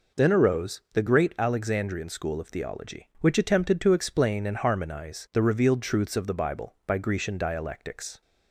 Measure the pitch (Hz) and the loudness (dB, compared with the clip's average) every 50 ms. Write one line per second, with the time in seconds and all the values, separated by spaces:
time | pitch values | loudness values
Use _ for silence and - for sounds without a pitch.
0 | _ _ _ - 127 170 202 196 135 95 90 82 87 104 - - _ _ _ 110 | _ _ _ 2 2 4 6 6 4 4 4 0 -4 -6 -10 -14 _ _ _ -2
1 | 107 113 123 147 175 - - - 117 120 120 113 110 113 107 104 101 98 92 82 | 2 4 4 4 4 2 0 -2 -2 -2 -2 -2 -2 -2 -2 -2 -2 -4 -6 -8
2 | 80 87 - - - 78 76 80 80 - - 87 - 53 50 - - - - - | -8 -10 -10 -6 -6 -4 -4 -4 -8 -8 -8 -6 -6 -6 -8 -10 -12 -14 -14 -16
3 | - _ _ - - 160 - - 196 - 208 185 185 - 190 175 - 202 185 170 | -16 _ _ 2 2 2 2 2 2 2 2 2 4 2 0 2 4 4 4 4
4 | - - _ 156 135 110 104 104 104 104 104 - - 120 107 95 87 78 76 73 | 2 -2 _ 2 2 2 0 -2 -2 -4 -4 0 0 0 0 0 -4 -6 -8 -10
5 | 80 80 76 - - _ - 113 110 117 107 113 127 131 131 127 - - - 107 | -10 -12 -14 -14 -16 _ 0 2 4 4 4 4 4 4 4 2 0 0 0 0
6 | 104 - - 113 92 101 95 85 82 73 71 - 57 - _ _ _ - 98 95 | 0 0 -2 -6 -4 -4 -4 -2 -2 -4 -4 -6 -10 -14 _ _ _ -2 -2 -2
7 | 98 107 101 95 - - 98 90 87 82 82 80 80 73 67 _ _ - - - | 0 -2 -2 -2 -2 -6 -4 -4 -4 -4 -2 -4 -6 -8 -10 _ _ -12 -12 -10
8 | - - - - _ _ _ _ _ _ | -14 -14 -14 -18 _ _ _ _ _ _